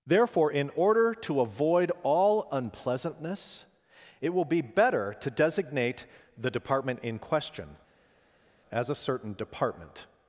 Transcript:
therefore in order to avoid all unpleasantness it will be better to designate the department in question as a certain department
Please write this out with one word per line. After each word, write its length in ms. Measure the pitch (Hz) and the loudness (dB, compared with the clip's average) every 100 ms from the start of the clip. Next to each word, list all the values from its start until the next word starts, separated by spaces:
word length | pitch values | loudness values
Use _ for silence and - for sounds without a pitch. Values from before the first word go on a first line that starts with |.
therefore 460 | - 185 233 - 151 | 4 4 4 4 2
in 200 | 143 143 | 2 -2
order 420 | - 190 220 226 | 2 4 4 2
to 280 | 226 - 143 | 0 -2 0
avoid 500 | 117 104 156 175 175 - | 0 2 2 4 2 0
all 440 | 135 160 202 214 - | 2 4 4 2 0
unpleasantness 1120 | 139 120 - 127 127 170 - 147 101 - - - _ _ - - _ | -4 -4 -6 -4 -2 -4 -8 -10 -8 -10 -14 -16 _ _ -20 -20 _
it 100 | 151 | -2
will 160 | 180 | 0
be 160 | 151 170 | 2 0
better 540 | 127 - 240 156 101 - | 2 4 4 4 -2 -4
to 100 | 143 | -6
designate 760 | 123 156 160 151 139 120 127 - - _ - | 2 2 2 -2 0 0 -2 -14 -20 _ -4
the 140 | 123 | -2
department 500 | 123 - 135 135 123 | -2 0 0 0 -4
in 160 | 120 113 | -6 -6
question 580 | - 156 - - 76 73 _ _ _ _ _ _ _ _ _ | -2 -2 -2 -10 -14 -18 _ _ _ _ _ _ _ _ _
as 180 | 110 123 | -4 -2
a 60 | 143 | -4
certain 380 | - 127 107 | -4 -4 -6
department 760 | 101 107 - 127 87 82 - - _ | -8 -10 -2 -2 -2 -16 -18 -20 _